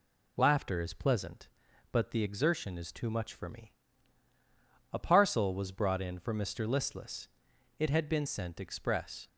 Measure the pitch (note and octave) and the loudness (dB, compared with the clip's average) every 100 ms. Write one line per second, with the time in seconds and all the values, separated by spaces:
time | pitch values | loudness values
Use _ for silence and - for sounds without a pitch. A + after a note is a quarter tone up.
0 | _ _ _ - C3+ D3 - F2 E2+ - | _ _ _ 2 4 4 0 -2 -2 -2
1 | C#3 A2+ F#2 - - _ _ _ _ A#2+ | 0 0 -2 -12 -20 _ _ _ _ -2
2 | A2 A#2 G#2 G2+ D3+ E3+ G2+ F2 E2+ - | 0 0 -2 2 0 2 -4 -6 -8 -6
3 | A#2 A2+ A2 - F2 F#2 - _ _ _ | -2 -2 -4 -8 -10 -10 -16 _ _ _
4 | _ _ _ _ _ _ _ _ _ - | _ _ _ _ _ _ _ _ _ -8
5 | - F#3 G3+ A#2 G2 F#2 F#2+ F#2 G2+ F#2 | 6 6 6 4 2 2 -4 0 2 2
6 | F#2 F2+ - G#2+ G2+ - A2 C3+ - F#2 | 0 -4 -4 -2 -2 -2 0 0 -2 -8
7 | - - - _ _ _ _ _ D3+ D#3 | -10 -12 -14 _ _ _ _ _ 2 2
8 | D3+ D#3 D3 - F2+ E2+ F#2 - - G2+ | 2 -2 0 -4 -6 -6 -8 -4 0 0
9 | - - - | -2 -14 -16